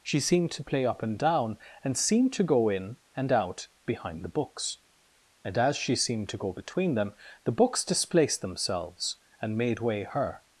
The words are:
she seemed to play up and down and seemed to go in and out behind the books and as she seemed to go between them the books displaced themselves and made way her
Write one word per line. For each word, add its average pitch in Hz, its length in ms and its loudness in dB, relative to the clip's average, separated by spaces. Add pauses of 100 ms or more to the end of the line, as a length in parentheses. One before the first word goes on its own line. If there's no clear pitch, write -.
she - 160 0
seemed 175 320 2
to - 120 -10
play 139 220 0
up 113 180 0
and 110 140 -2
down 143 400 0 (260)
and 135 120 0
seemed 254 380 4
to 208 100 2
go 127 260 4
in 98 280 -2 (180)
and 135 160 -2
out 95 360 0 (180)
behind 87 400 -6
the 87 40 -6
books - 500 -6 (680)
and 92 140 -6
as 139 180 2
she - 180 0
seemed 110 340 -2
to 107 100 -8
go 98 120 -4
between 180 440 -2
them 104 180 0 (300)
the - 80 0
books 123 340 2
displaced - 560 2
themselves 90 760 -4 (260)
and 110 120 -4
made 117 240 0
way 107 260 0
her - 380 -4 (160)